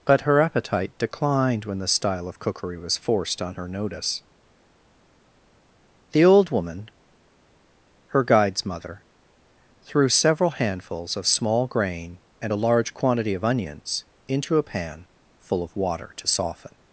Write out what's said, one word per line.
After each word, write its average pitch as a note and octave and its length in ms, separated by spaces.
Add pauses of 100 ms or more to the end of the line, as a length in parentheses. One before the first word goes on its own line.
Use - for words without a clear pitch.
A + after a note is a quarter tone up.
But C3+ 160
her D3 200
appetite A2+ 560
declined C3 680
when G2 140
the F#2+ 80
style F2+ 400
of F2 120
cookery F2+ 380
was E2+ 200
forced G2+ 440
on F2+ 140
her F2+ 140
notice. F#2+ 560 (1900)
The D#3 140
old F#3+ 260
woman, F#2 380 (1200)
her C3+ 160
guide's G#2+ 420
mother, F2 400 (760)
threw C#3 280
several D#3+ 420
handfuls F#2 640
of G2 120
small A#2 400
grain F2 520 (220)
and G#2+ 100
a G#2 40
large A#2 380
quantity A#2 400
of F#2 100
onions G2 640 (220)
into C#3+ 300
a D3 60
pan E2 440 (300)
full F2 260
of - 120
water F2 420
to - 100
soften. - 480 (160)